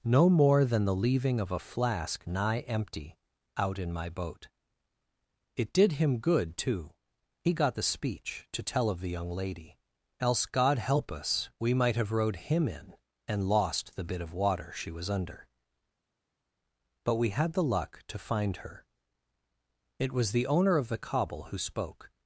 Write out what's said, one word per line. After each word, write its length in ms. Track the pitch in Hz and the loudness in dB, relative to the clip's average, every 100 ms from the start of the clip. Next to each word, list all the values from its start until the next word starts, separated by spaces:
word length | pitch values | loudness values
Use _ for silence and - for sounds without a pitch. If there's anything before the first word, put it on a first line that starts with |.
"No 260 | 117 123 180 | 4 6 8
more 360 | 175 143 139 | 8 8 6
than 200 | 135 113 | 4 4
the 100 | 101 | 2
leaving 440 | 95 117 131 131 120 | 2 2 2 2 0
of 120 | 92 | -2
a 80 | 90 | -4
flask 640 | - - 120 98 80 - | -4 -2 -2 -2 -4 -8
nigh 360 | - 90 104 113 | -4 -2 0 -2
empty 560 | - 110 107 - 76 - _ _ _ | -2 -4 -4 -8 -12 -18 _ _ _
out 220 | - 98 95 | -4 -2 -2
in 160 | 87 | -4
my 160 | 82 85 | -4 -6
boat. 380 | 85 85 - - _ _ _ _ _ _ _ _ _ _ | -6 -8 -10 -20 _ _ _ _ _ _ _ _ _ _
It 180 | - 110 | -6 -2
did 200 | - 202 | 4 2
him 240 | 143 156 120 | 4 0 2
good, 400 | 165 165 82 - | 2 2 0 -4
too. 360 | - 98 78 _ _ _ _ _ | -4 -4 -6 _ _ _ _ _
He 120 | 170 | -2
got 220 | 165 139 | 2 0
the 80 | 117 | 0
speech 680 | - - 135 95 - - - | -4 -4 -6 -6 -10 -12 -12
to 100 | - | -10
tell 300 | 104 127 113 | -4 0 0
of 100 | 90 | 0
the 80 | 92 | -4
young 220 | 87 87 | -4 -4
lady, 480 | 90 95 90 80 _ _ _ _ _ | -4 -4 -6 -14 _ _ _ _ _
else 260 | 123 123 | 0 0
God 320 | - 131 131 135 | 0 2 2 2
help 340 | 107 135 - | 2 0 0
us! 380 | 78 - - - _ | -8 -4 -4 -6 _
we 140 | 117 | 0
might 220 | 127 123 | 4 2
have 160 | 117 104 | 2 0
rowed 240 | 110 110 | 0 0
him 320 | 101 - 165 135 | -2 -2 0 2
in, 280 | - - - _ _ - | -2 -14 -20 _ _ -4
and 220 | 104 95 | -2 2
lost 460 | 107 - - - | 2 2 -4 -8
the 80 | - | -8
bit 180 | 87 90 | -6 -4
of 120 | 82 | -6
water 380 | 87 101 90 - | 0 0 0 -6
she 200 | - 95 | -10 -10
was 180 | 82 87 | -8 -4
under. 380 | 101 90 - - _ _ _ _ _ _ _ _ _ _ _ _ _ _ _ | -2 -4 -8 -20 _ _ _ _ _ _ _ _ _ _ _ _ _ _ _
But 100 | - | -2
we 140 | 117 117 | 0 0
had 240 | 113 165 | 0 -2
the 100 | 175 | 0
luck 400 | 151 95 76 - - | 0 0 -2 -12 -14
to 100 | 104 | -14
find 380 | - 110 104 92 | -4 0 0 -2
her." 280 | - - _ _ _ _ _ _ _ _ _ _ _ _ | -10 -16 _ _ _ _ _ _ _ _ _ _ _ _
It 140 | 131 | -2
was 200 | 127 110 | 0 0
the 140 | 120 123 | 0 2
owner 300 | 151 196 165 | 2 4 2
of 120 | 117 | 0
the 100 | 113 | -6
cobble 460 | - 131 98 80 | -2 -2 -2 -6
who 140 | - 95 | -8 -8
spoke. 520 | - - 85 - - _ | -6 -4 -6 -8 -20 _